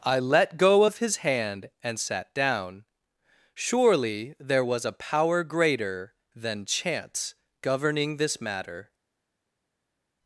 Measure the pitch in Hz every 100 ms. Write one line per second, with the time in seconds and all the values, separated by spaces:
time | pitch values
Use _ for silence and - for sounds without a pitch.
0 | 127 131 127 151 190 151 185 202 214 202
1 | 233 - 160 127 107 98 - _ 120 113
2 | - 98 - 139 139 113 92 95 _ _
3 | _ _ _ _ _ - - 240 247 170
4 | 117 104 120 - 135 135 123 120 113 101
5 | - 151 165 175 160 160 160 131 101 92
6 | 95 _ _ 120 113 107 98 - 180 135
7 | - - - - _ _ 135 135 151 151
8 | 147 147 151 - 113 98 92 87 101 _
9 | _ _ _ _ _ _ _ _ _ _
10 | _ _